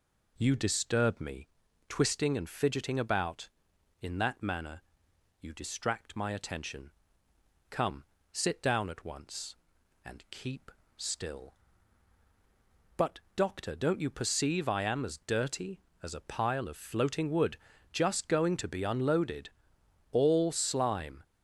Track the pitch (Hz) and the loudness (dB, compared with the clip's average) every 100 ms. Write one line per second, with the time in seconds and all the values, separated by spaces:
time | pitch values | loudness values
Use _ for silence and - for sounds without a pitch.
0 | _ _ _ _ 120 135 104 - - 117 | _ _ _ _ 2 4 2 0 2 4
1 | 117 - 76 67 - _ _ _ _ - | 4 2 -8 -8 -14 _ _ _ _ 2
2 | 143 - 147 135 110 - 143 135 131 131 | 2 4 0 0 -4 0 2 2 -2 -2
3 | 113 101 85 - - _ _ _ _ _ | 2 2 0 -6 -18 _ _ _ _ _
4 | 90 90 117 - 101 87 78 80 _ _ | -6 0 0 0 -4 -4 -6 -12 _ _
5 | _ _ _ _ 80 78 82 - 117 - | _ _ _ _ -14 -10 -10 -4 -4 -4
6 | - 107 104 101 - 85 78 69 67 _ | -6 -4 -4 -4 -6 -8 -8 -12 -16 _
7 | _ _ _ _ _ _ _ - 113 69 | _ _ _ _ _ _ _ -2 -2 -2
8 | - _ _ - 180 - 135 117 95 - | -16 _ _ -4 -2 0 0 0 0 -6
9 | 82 69 - - - - _ _ _ _ | -10 -12 -12 -12 -12 -14 _ _ _ _
10 | - 64 - - 131 135 - _ _ - | -16 -16 -16 -10 -10 -10 -14 _ _ -10
11 | - - 85 69 65 _ _ _ _ _ | -6 -4 -6 -8 -14 _ _ _ _ _
12 | _ _ _ _ _ _ _ _ _ - | _ _ _ _ _ _ _ _ _ 0
13 | 160 - _ - 190 - - 80 131 - | 0 0 _ 0 0 0 -8 0 0 2
14 | 139 - - - 139 175 135 98 101 127 | -2 -2 -2 2 2 0 0 0 0 0
15 | 107 - - 110 135 - 185 190 _ _ | -4 -8 -2 0 0 -4 -8 -10 _ _
16 | 85 78 - - 117 135 95 76 - 110 | -10 -10 -8 0 0 0 -4 -8 -4 2
17 | 135 - 156 165 117 - - - _ - | 2 2 0 4 2 0 -20 -20 _ 0
18 | 170 - - 156 170 180 80 90 98 123 | 2 2 0 2 2 0 -2 -2 0 2
19 | 131 160 165 73 - _ _ _ _ _ | 4 2 2 -4 -12 _ _ _ _ _
20 | _ 120 147 160 165 - - 135 123 101 | _ 6 8 6 4 0 0 2 2 0
21 | 76 67 - _ | -4 -12 -20 _